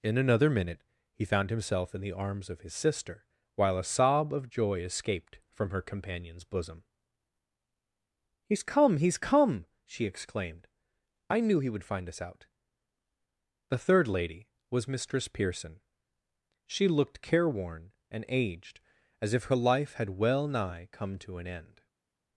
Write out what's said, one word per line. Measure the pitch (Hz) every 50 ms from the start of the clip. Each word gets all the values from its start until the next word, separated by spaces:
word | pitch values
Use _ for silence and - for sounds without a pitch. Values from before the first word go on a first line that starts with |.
| -
In | 110 110
another | 123 135 131 120 110 143 156
minute | 139 104 90 85 82 - _ _ _ _ _ _ _
he | _ 107 -
found | 107 98 98 98
himself | 113 113 104 - 101 92 90 - -
in | 92
the | 98 101
arms | 90 95 98 98 98 101 95 -
of | 87 -
his | - 85 -
sister, | - - 156 147 - - - - - _ _ _ _ _ _ _
while | - 101 95 92
a | 92 87
sob | - - - 127 131 139 147 156 147 139
of | 143 131 120
joy | - 123 110 101 98 90
escaped | 87 92 - - - 117 101 85 _ _ - - _
from | _ _ - 107 90
her | 95 95
companion's | - - 101 101 92 101 90 87 87 85 82 87 87
bosom. | _ 101 92 82 - 80 82 _ _ _ _ _ _ _ _ _ _ _ _ _ _ _ _ _ _ _ _ _ _ _ _ _ _ _ _ _ _ _ _ _
"He's | _ 208 - -
come! | - - 285 294 269 180
he's | 139 156 180 - -
come!" | - - 269 294 294 226 135 95 85 _ _ _ _
she | _ - - 117
exclaimed; | 98 - - - - - 110 92 85 80 82 - _ _ _ _ _ _ _ _ _ _ _ _ _
"I | 190 226
knew | 233 214 202 156
he | 135 127
would | 107 101 -
find | - 104 95 90 87
us | - -
out." | 87 90 90 _ - _ _ _ _ _ _ _ _ _ _ _ _ _ _ _ _ _ _ _ _ _ _ _ _ _
The | 131
third | 120 - - 185 185 156
lady | 113 95 90 87 82 80 87 110 _ _ _ _ _
was | 123 123 113
Mistress | 135 135 120 - - - 131 -
Pearson. | - - - 104 92 87 - - 82 80 - _ _ _ _ _ _ _ _ _ _ _ _ _ _ _ _ _
She | _ - - 196
looked | 190 165 147 139 - - -
careworn | - - - 170 175 165 127 101 92 85 82 80 82 95 _ _ _ _
and | 107 110 113
aged, | - 127 131 123 101 85 85 - - - - _ _ _ _ _ _ _ _
as | 110 104 113
if | 123 -
her | - 135
life | 123 120 123 123 135 147 - -
had | - 113 101 92
well | 92 107 117 131 139 147
nigh | 147 139 117 101 92 85 82 87 -
come | - - 107 98 98 92
to | - - 92
an | 87 87
end. | 90 90 85 85 95 101 _ _ _ _ _ _ _ _ _ _ _ _